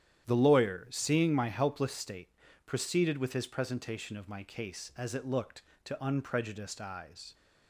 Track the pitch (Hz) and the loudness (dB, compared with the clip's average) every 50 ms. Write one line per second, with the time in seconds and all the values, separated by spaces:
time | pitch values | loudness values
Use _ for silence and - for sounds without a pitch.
0 | _ _ _ _ _ - 120 120 127 143 147 135 117 101 92 90 - - - - | _ _ _ _ _ 2 4 6 8 10 10 8 8 4 0 -8 -10 -10 -8 -6
1 | - - 151 160 170 165 151 139 120 117 98 107 139 147 143 - 139 127 - - | 0 2 4 4 4 4 4 2 2 0 0 2 0 0 2 0 -2 -2 -2 -8
2 | - - 101 90 87 _ _ _ - - - _ _ - - 127 - - - 175 | -10 -10 -10 -12 -14 _ _ _ -20 -20 -20 _ _ -6 -4 -4 -4 0 2 2
3 | 175 160 151 139 131 127 - 131 120 - - - 127 123 123 120 - - 113 104 | 2 2 2 -2 -2 -2 -2 -4 -4 -4 -4 -4 -2 -2 -4 -6 -4 -6 -8 -8
4 | - - 107 104 98 101 104 98 98 - - - 113 98 90 - - - - - | -8 -8 -10 -10 -8 -10 -12 -12 -12 -12 -8 -8 -8 -8 -8 -12 -14 -14 -10 -8
5 | 123 117 110 131 120 135 131 127 110 - - - _ _ - _ _ - 139 - | -8 -6 -6 -6 -4 0 -2 -2 -2 -4 -14 -20 _ _ -20 _ _ -10 -8 -4
6 | 131 135 139 139 131 - - 120 117 110 104 101 104 95 - - 107 98 95 90 | -2 0 0 0 0 0 -2 -2 -2 -2 -8 -10 -10 -10 -10 -10 -10 -10 -8 -10
7 | 80 78 90 - - - - _ _ _ _ _ _ | -12 -14 -18 -18 -20 -20 -20 _ _ _ _ _ _